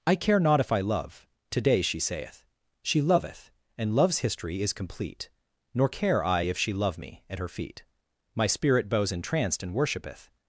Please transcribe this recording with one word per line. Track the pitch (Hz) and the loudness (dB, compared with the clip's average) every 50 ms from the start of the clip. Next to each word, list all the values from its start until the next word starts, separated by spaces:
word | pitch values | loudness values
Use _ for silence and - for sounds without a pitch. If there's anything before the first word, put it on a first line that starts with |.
| _ | _
I | 170 190 | 2 0
care | 185 - 214 208 196 | 2 4 2 4 4
not | 170 151 151 143 | 6 6 4 4
if | 127 - | 4 2
I | 117 101 | 2 2
love: | 95 104 110 87 69 73 - - _ _ _ _ _ _ | 2 2 0 0 -2 -6 -14 -20 _ _ _ _ _ _
to | - 120 | -4 0
day | 107 135 127 95 87 | 4 4 4 4 2
she | - - 80 | 0 -2 -4
saith | - - 90 78 64 - - - _ _ _ _ _ _ _ _ | -4 -4 -4 -6 -8 -12 -16 -20 _ _ _ _ _ _ _ _
She | _ - - 156 | _ 0 0 2
loveth, | 139 160 185 160 - - - - - - _ _ _ _ _ | 2 4 2 2 0 -4 -12 -16 -20 -20 _ _ _ _ _
and | - 113 107 107 | -4 -2 0 4
love's | 123 160 190 175 - | 4 4 4 2 0
history | - 113 - - - 85 85 95 | -2 -2 -2 -4 -6 -6 -4 -2
is | 101 101 - | -2 -4 -2
complete. | - 98 87 - - 104 - - _ - - _ _ _ _ _ _ _ _ _ | -4 -8 -8 -6 -8 -8 -8 -8 _ -16 -18 _ _ _ _ _ _ _ _ _
Nor | 120 135 131 | 0 0 0
care | - - 208 202 160 104 78 | 0 -2 0 0 0 2 2
I | 90 92 87 | 2 0 2
if | 87 90 87 | 0 0 -2
she | - - - | -2 -2 -4
love | 101 98 104 95 82 85 | -2 0 -2 -2 -2 -4
me: | - - - - _ - | -12 -14 -16 -20 _ -12
at | 95 82 | -8 -8
her | 90 87 | -8 -8
feet | - - 82 - - - - _ _ _ _ _ _ _ _ _ _ | -6 -8 -10 -10 -10 -18 -20 _ _ _ _ _ _ _ _ _ _
My | 117 110 | -2 0
spirit | 104 - - - 147 131 123 107 101 | 0 0 0 2 2 4 2 2 0
bows | 113 107 104 98 98 | 0 0 0 0 -2
entranced | 87 87 - - 160 123 92 - - - | -6 -4 -4 -2 -2 0 -2 -4 -4 -6
and | 90 92 | -6 -2
worshippeth. | 120 151 - - 87 - 76 - - - _ _ _ _ | -2 -2 -2 -4 -8 -8 -12 -14 -14 -20 _ _ _ _